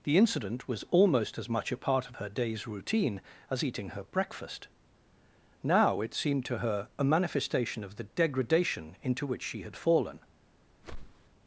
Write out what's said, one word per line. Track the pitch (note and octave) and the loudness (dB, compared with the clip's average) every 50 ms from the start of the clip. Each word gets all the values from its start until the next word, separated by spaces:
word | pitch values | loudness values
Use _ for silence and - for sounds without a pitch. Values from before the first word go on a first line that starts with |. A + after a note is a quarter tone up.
| _ | _
The | D3 C#3+ | 4 6
incident | F3+ A#3 - - D3 A2 F#2+ A2+ B2+ - | 6 6 6 4 -2 -2 -2 -6 -6 -4
was | - A#2 G#2 - - | -4 -6 -6 -2 2
almost | - F3 G3+ F#3+ C#3+ A#2+ G#2+ - - | 6 6 6 6 6 2 2 0 -4
as | - G2+ | -8 -4
much | A#2 A2+ A2 - - | -2 -2 -2 -2 -2
a | C#3 | -6
part | - - D3 C3+ C3 B2 - | -2 0 0 0 0 0 -4
of | B2 | -10
her | - A2 - | -10 -10 -6
day's | G2+ C3+ B2 A2+ A2 G#2+ - | -2 -2 -2 -2 -2 -4 -6
routine | A2+ G#2+ G2+ F2+ - - A3+ F#3+ B2 G2+ G2 - - - - - _ | -6 -8 -8 -4 0 0 2 2 2 0 -4 -10 -14 -20 -20 -6 _
as | C3+ B2 | -4 -2
eating | D#3+ C3 - - G2+ F#2 | -2 -2 -2 -4 -8 -6
her | E2+ G2 F#2+ | -8 -10 -10
breakfast. | - - F#3 F#2+ - - - F#2+ - - - - - _ _ _ _ _ _ _ _ _ _ _ _ _ _ _ _ _ _ | -4 -2 -2 -2 -2 -6 -12 -10 -10 -12 -14 -14 -18 _ _ _ _ _ _ _ _ _ _ _ _ _ _ _ _ _ _
Now | - C#3+ E3+ G#3 G#3+ C3 G2 G2 | 0 2 4 6 4 4 2 0
it | G#2+ A2+ - | -2 -4 -4
seemed | - - D3+ C#3+ C#3 B2 | -2 0 0 0 0 0
to | - B2+ G2 | -2 -2 -2
her | G#2+ A#2 G#2 G2+ G#2 - _ | 0 0 0 -2 -4 -6 _
a | - C#3 | 0 2
manifestation | C3+ D3+ F3 F#3 D#3+ - C#3+ - - - C3+ A#2+ - - A2+ | 4 4 2 2 0 -2 -4 -2 0 0 0 0 -2 -4 -8
of | G#2 F#2+ G#2 | -8 -8 -8
the | - A2 | -10 -10
degradation | G#2+ _ - E3 D#3 C3+ C3 B2 A2+ D#3 F3 F3+ - - - D#2+ D#2 F#2 - | -6 _ 0 0 2 2 -2 2 4 4 2 4 0 -4 -6 -8 -12 -14 -6
into | - C3 B2 - D3 | -2 -2 0 0 0
which | C#3 A#2+ - | -2 -4 -4
she | - - - G#2+ | -4 -8 -8 -8
had | F2 G#2+ G2 | -10 -10 -12
fallen. | - - E3 E3+ D3+ A2+ D#2 C#2+ - - _ _ _ _ _ _ _ _ _ _ _ - - - - - - - - _ _ _ _ _ | -2 2 4 4 4 4 0 -8 -12 -20 _ _ _ _ _ _ _ _ _ _ _ -14 -10 -8 -8 -10 -10 -16 -20 _ _ _ _ _